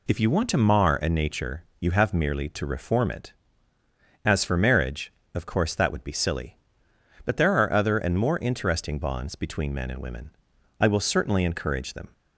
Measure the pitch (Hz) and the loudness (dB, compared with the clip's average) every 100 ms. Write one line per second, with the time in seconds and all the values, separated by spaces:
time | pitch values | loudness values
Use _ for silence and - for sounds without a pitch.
0 | - 110 110 175 254 135 107 104 90 71 | -2 0 2 2 0 2 4 6 4 4
1 | 82 82 76 - 64 73 _ _ 87 92 | 2 0 0 -4 -8 -8 _ _ 0 2
2 | 107 85 73 71 71 - 73 65 - 117 | 2 2 0 -2 -6 -6 -6 -6 -2 0
3 | 107 - - _ _ _ _ _ _ _ | 0 -4 -14 _ _ _ _ _ _ _
4 | _ _ 107 98 - 87 110 117 65 76 | _ _ 2 2 2 2 4 4 0 -6
5 | - _ _ - - 95 82 - 85 67 | -12 _ _ -10 -4 -2 -2 0 -2 -2
6 | - - - 67 60 _ _ _ _ _ | -10 -4 -4 -4 -8 _ _ _ _ _
7 | _ - - - 170 175 107 104 104 107 | _ -10 -6 0 2 2 2 2 2 0
8 | 87 87 120 170 123 123 98 82 - 73 | 0 0 0 0 -2 -2 -2 -2 -2 -4
9 | 69 64 65 - - - 73 69 64 64 | -4 -4 -8 -8 -6 -4 -4 -4 -6 -8
10 | 64 58 73 _ _ _ _ _ 110 101 | -8 -10 -14 _ _ _ _ _ 2 2
11 | - 180 - 98 90 82 80 67 64 - | 0 -2 0 0 0 -2 -4 -4 -6 -12
12 | 87 _ _ | -14 _ _